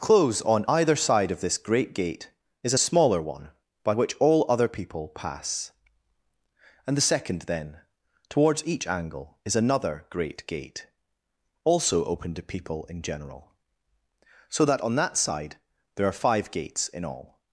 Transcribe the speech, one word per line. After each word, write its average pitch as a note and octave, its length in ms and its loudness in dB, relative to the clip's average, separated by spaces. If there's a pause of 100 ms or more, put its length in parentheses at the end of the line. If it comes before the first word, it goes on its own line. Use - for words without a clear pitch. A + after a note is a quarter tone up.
Close E3 400 4
on G#2+ 240 2
either D#3 300 4
side G#2 380 2
of E2+ 80 -4
this - 180 -2
great A#2 340 0
gate - 380 -4 (320)
is A#2+ 100 0
a C3 60 2
smaller B2+ 460 4
one D2 300 -10 (300)
by G#2+ 120 0
which A#2 260 0
all D#3 300 6
other A#2+ 180 4
people E2 400 -8
pass; - 640 -8 (1120)
and C#3 120 0
the C#3 40 0
second F#2+ 400 -2
then D#2 360 -6 (500)
towards D3+ 380 2
each D#3+ 220 -4
angle D#2+ 560 -6
is F#2 100 -4
another A2+ 560 0
great E2 380 -6
gate, C#2 400 -10 (760)
also D#3 420 2
open E2+ 280 -6
to E2+ 80 -8
people E2 440 -10
in E2+ 160 -12
general; D2 520 -10 (960)
so - 180 2
that C#3+ 160 2
on A#2 140 0
that D#3+ 200 0
side D2+ 420 -4 (360)
there G2 140 0
are F#2+ 40 2
five A2 380 0
gates - 380 -6
in F2 160 -10
all. C2 360 -12 (120)